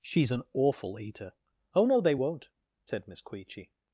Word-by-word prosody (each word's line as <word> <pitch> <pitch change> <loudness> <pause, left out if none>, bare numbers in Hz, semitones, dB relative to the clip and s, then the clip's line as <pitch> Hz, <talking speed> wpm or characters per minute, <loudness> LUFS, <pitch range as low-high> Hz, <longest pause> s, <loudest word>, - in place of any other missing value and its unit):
She's 150 -7 +1
an 125 0 -2
awful 130 -7 0
eater. 105 0 -12 0.4
"Oh 195 +4 +7
no, 255 -1 +5
they 150 - +4
won't," 140 +3 -3 0.4
said - - -7
Miss - - -15
Queechy. 95 -2 -14
135 Hz, 170 wpm, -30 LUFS, 110-165 Hz, 0.4 s, Oh